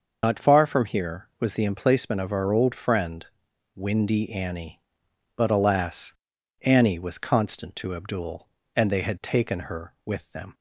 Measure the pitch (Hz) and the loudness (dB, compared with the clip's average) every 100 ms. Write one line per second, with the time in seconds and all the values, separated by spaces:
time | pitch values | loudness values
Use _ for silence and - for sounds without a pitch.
0 | _ _ 113 113 - 143 151 135 113 104 | _ _ -2 2 6 6 6 0 0 -2
1 | 87 87 - _ 113 - 104 101 131 131 | -4 -8 -16 _ -4 0 -2 0 2 2
2 | - 98 95 101 95 107 127 - - 110 | 2 -2 -2 -2 2 4 2 0 0 0
3 | 85 82 - _ _ _ _ - 98 107 | 0 -8 -14 _ _ _ _ -8 -2 0
4 | 104 107 110 104 92 87 82 - _ _ | 2 0 -2 -6 -6 -6 -10 -16 _ _
5 | _ _ _ - 110 104 101 98 87 - | _ _ _ -2 2 4 4 2 -2 -4
6 | - _ _ _ _ _ 131 131 113 85 | -6 _ _ _ _ _ 4 6 4 2
7 | 90 - - 120 107 - 87 - 95 87 | -8 -8 0 0 0 -4 -8 -8 -8 -8
8 | 98 98 85 82 _ _ _ - 110 95 | -6 -6 -6 -10 _ _ _ 0 0 0
9 | 90 95 - 123 113 87 - 82 85 _ | -2 -6 -2 -2 0 -4 -6 -10 -10 _
10 | - 101 - 78 92 - | -8 -8 -8 -16 -16 -18